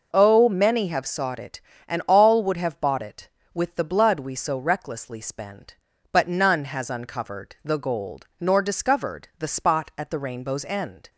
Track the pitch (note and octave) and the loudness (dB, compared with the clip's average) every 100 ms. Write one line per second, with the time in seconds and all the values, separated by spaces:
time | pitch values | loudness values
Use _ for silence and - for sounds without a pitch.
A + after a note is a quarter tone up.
0 | _ F#3+ G#3 A3 A#3+ F#3 G#3 A#3 F#3+ D#3 | _ 4 6 6 4 4 2 2 -2 -4
1 | C3 - C3 B2+ A2+ - _ _ _ E3+ | -6 -6 -6 -8 -12 -18 _ _ _ -6
2 | - G3 G#3+ A3+ F#3+ F3 F3 - C#3+ C3+ | 4 8 8 6 2 -2 -4 -2 -2 -2
3 | A2 - - _ _ E3+ F3 - D#3 F#3 | -6 -16 -20 _ _ -4 -4 -2 -2 2
4 | A3 E3 C3 C3 - C3+ C#3 F#3+ - A2+ | 4 2 -4 -8 -6 -4 -2 -2 -4 -12
5 | - A2+ - - G2+ G2+ - _ _ _ | -12 -12 -12 -12 -12 -14 -20 _ _ _
6 | _ F3+ E3 F3+ G3 E3 C#3 C3+ B2 A#2+ | _ 0 2 2 2 2 -2 -8 -6 -8
7 | A#2+ B2+ A2+ G2+ - - D3 D3+ C3+ A#2 | -6 -8 -8 -10 -14 -16 -4 -4 -2 -4
8 | G2 C#2 - _ F3 G3 G3 G3 - C4+ | -4 -12 -18 _ 2 2 0 -4 0 0
9 | B2 D#2 - _ D3+ - F3 D#3+ D3+ - | -2 -8 -16 _ -8 0 0 0 -2 -10
10 | D3+ D3+ C#3 B2 C3 C#3 C3+ G3+ D3 E2+ | -6 -6 -6 -6 -6 -6 -4 -6 -6 -10
11 | - | -20